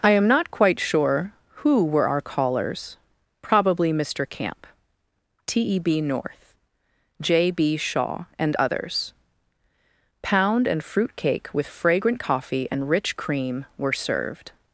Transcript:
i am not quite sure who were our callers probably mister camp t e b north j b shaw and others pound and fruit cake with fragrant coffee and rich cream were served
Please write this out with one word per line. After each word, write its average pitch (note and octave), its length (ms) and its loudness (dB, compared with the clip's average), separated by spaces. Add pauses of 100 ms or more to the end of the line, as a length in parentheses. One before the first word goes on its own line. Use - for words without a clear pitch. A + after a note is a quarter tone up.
i G#3+ 80 6
am G3+ 160 6
not C#4 220 2
quite F#3+ 300 4
sure D3 540 0 (240)
who C4+ 280 4
were D3+ 220 2
our C#3+ 140 0
callers - 760 -4 (460)
probably F3+ 500 2
mister D3 320 -2
camp - 400 -8 (800)
t - 160 -2
e G3+ 180 0
b D#3+ 220 0
north - 540 -6 (680)
j E3+ 300 2
b D#3 260 2
shaw - 480 -4 (140)
and D3+ 160 0
others - 580 -2 (1080)
pound G#3+ 460 2
and E3 140 0
fruit - 360 -2
cake - 340 -2
with C#3+ 160 -2
fragrant G3 500 0
coffee C3 540 -2
and C#3 160 -4
rich E3+ 300 -2
cream C3 480 -4 (120)
were C#3 140 -2
served - 600 -6 (200)